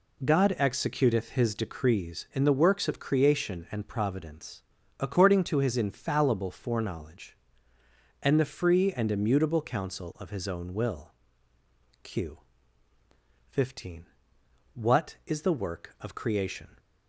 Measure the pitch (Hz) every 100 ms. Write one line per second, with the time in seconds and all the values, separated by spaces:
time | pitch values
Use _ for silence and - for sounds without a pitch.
0 | _ _ 135 160 196 - 139 - 123 -
1 | 123 113 - - 117 101 110 - 127 107
2 | 85 85 - 135 143 135 170 196 - -
3 | - 135 143 147 - 90 - 104 - 117
4 | 101 95 82 76 - - _ _ _ -
5 | 135 175 196 196 175 147 135 120 104 -
6 | - 151 147 101 95 - 123 117 107 85
7 | 78 82 - _ _ _ _ _ _ _
8 | _ _ 139 156 147 - 175 185 196 127
9 | 110 101 107 139 156 165 - 110 92 -
10 | 87 - 92 101 92 87 87 95 117 80
11 | - _ _ _ _ _ _ _ _ _
12 | - 117 82 76 _ _ _ _ _ _
13 | _ _ _ _ _ - 131 - 92 82
14 | 85 _ _ _ _ _ _ 123 110 135
15 | - - - 156 190 143 92 85 - _
16 | 101 - 117 104 95 - 90 - _ _